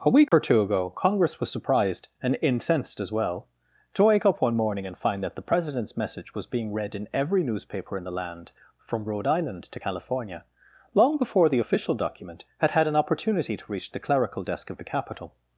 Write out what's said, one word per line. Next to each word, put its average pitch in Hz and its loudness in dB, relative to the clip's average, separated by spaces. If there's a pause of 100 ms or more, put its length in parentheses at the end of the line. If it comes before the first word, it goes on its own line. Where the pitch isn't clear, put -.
A 147 4
week 269 6
or 160 6
two 117 4
ago, 95 0
Congress 190 0
was - -2
surprised, 107 0 (160)
and 127 0
incensed 131 0
as 98 -4
well, 98 -4 (460)
to 196 4
wake 214 4
up 196 4
one 117 2
morning 104 0
and 95 -8
find 101 -2
that 87 -6
the 98 -8
President's 151 -2
Message 104 -6
was 101 -6
being 110 -4
read 104 -4
in 101 -8
every 165 0
newspaper 107 -4
in 90 -6
the 90 -8
land, 87 -8 (240)
from - -4
Rhode 104 -4
Island 139 -2
to - -12
California, 98 -6 (500)
long 285 6
before 185 4
the 131 4
official - 0
document 90 -6 (120)
had - 2
had 156 2
an 151 -2
opportunity 156 0
to - -12
reach 98 -4
the 101 -6
clerical 127 0
desk - -4
of - -8
the - -14
Capitol. - -6 (220)